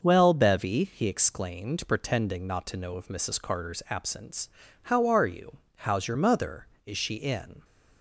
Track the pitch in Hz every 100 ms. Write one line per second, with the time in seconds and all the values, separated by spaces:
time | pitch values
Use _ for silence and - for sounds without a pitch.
0 | 175 180 180 160 107 92 92 113 196 -
1 | 110 - - - 90 87 104 170 - 107
2 | - 120 107 92 92 90 - 95 90 90
3 | - 92 - - - 90 85 85 - 95
4 | - - 113 - - _ - _ - 247
5 | 233 226 113 90 - - _ _ - 98
6 | - 123 202 247 82 80 - _ - 101
7 | - 107 139 110 82 - _ _ _ _